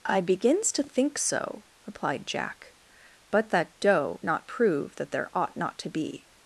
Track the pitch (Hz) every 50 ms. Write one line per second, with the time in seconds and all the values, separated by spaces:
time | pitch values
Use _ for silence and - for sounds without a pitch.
0 | _ - 196 196 180 180 185 180 - 233 311 403 440 - - - 277 - - 262
1 | 262 294 285 - - - 139 - - - - 214 - _ _ _ _ - 208 -
2 | - 147 143 - - - - 143 - - - _ - - _ _ _ _ - -
3 | - - - _ _ _ - 208 220 220 - 180 160 - _ _ - 202 196 160
4 | 139 87 - - - 170 160 - - - - - 240 208 160 143 - - - -
5 | 147 - - 135 - - - 185 165 - - - - - - - - 156 - 160
6 | 147 - - - _ _ _ _ _